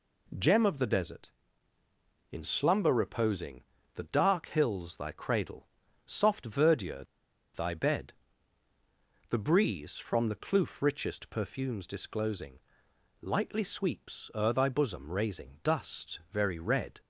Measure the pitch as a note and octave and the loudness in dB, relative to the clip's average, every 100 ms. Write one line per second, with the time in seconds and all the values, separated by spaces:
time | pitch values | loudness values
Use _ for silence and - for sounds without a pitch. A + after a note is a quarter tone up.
0 | _ _ _ G2+ A#2 G#3+ G#3+ C#3+ A#2+ G2+ | _ _ _ 0 4 6 4 2 2 2
1 | F2 - - _ _ _ _ _ _ _ | 0 -8 -16 _ _ _ _ _ _ _
2 | _ _ _ D#2+ - - D3+ G3+ E3 B2 | _ _ _ -8 -4 2 2 4 4 2
3 | G2 - A2+ F#2+ D#2 B1+ _ _ _ - | 0 0 0 0 -4 -10 _ _ _ -12
4 | D#2+ C#3+ F3+ F3+ - D#3 C3+ F#2+ E2+ - | -2 2 2 2 -2 2 2 0 -6 -6
5 | D2+ - - A#2 F#2 - _ _ _ _ | -8 -6 0 0 0 -8 _ _ _ _
6 | - - G#3+ G3+ A#2 B2 D#3 D3 F2+ C#2 | -12 2 2 2 -6 4 6 6 0 -8
7 | - _ _ _ _ - E2+ E2 C#3 D3 | -12 _ _ _ _ -4 -4 0 0 -2
8 | C2+ _ _ _ _ _ _ _ _ _ | -6 _ _ _ _ _ _ _ _ _
9 | _ _ _ A#2 G#2 F3+ G#3+ F2 D2+ - | _ _ _ -2 2 2 2 -2 -8 -12
10 | - A#2 A#2 G#2 - G3 - - C#3+ - | -2 0 0 -2 0 2 2 0 -2 0
11 | F2+ - - A2 G2 - C3 A2 - G2 | -6 -6 -6 -4 -4 -4 -4 -4 -6 -8
12 | - G#2+ A2 F#2+ D2 C2 _ _ _ _ | -6 -4 -2 -4 -8 -14 _ _ _ _
13 | _ _ F#2+ C3 - G#3+ G#3 - F3 G#2 | _ _ -2 -2 0 -4 -4 -2 -2 -2
14 | - - - A2 G#2+ A#2+ C3+ C3 C3 D#2+ | -10 -12 -8 0 2 2 2 2 0 -2
15 | C#2+ F#2 A2 F#2 C#2 C#2+ D#3 D#3 - - | -4 -2 -2 -4 -12 -4 0 0 -2 -12
16 | - - - G#2 G2+ E2+ E2+ C3 C#2+ - | -12 -14 -6 0 0 0 0 0 -2 -12